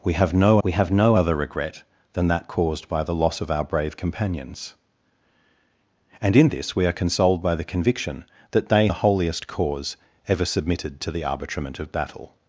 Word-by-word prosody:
We 90 -5 0
have 95 -1 +2
no 100 +3 +6
we 90 - 0
have 95 -1 +1
no 110 +3 +5
other 85 -5 +3
regret 75 -1 -5 0.3
than 85 0 +1
that 85 0 -1
caused 80 -2 -2
by 80 -1 -2
the 85 - -3
loss 80 0 0
of 80 - -6
our 75 -1 0
brave 75 +2 -3
companions; 85 - -6 1.5
and 100 - +1
in 150 +5 +9
this - - -5
we 90 -3 +2
are 85 - +2
consoled 90 0 +2
by 85 -2 +1
the 85 - -5
conviction 100 +7 -2 0.3
that - - +1
they 105 0 +5
the 90 -2 -3
holiest 95 -5 +1
cause 70 -1 -3 0.3
ever - - +1
submitted 80 -4 -3
to - - -5
the - - -5
arbitrament 65 -3 -6
of - - -9
battle." - - -7
85 Hz, 185 wpm, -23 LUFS, 80-95 Hz, 1.5 s, in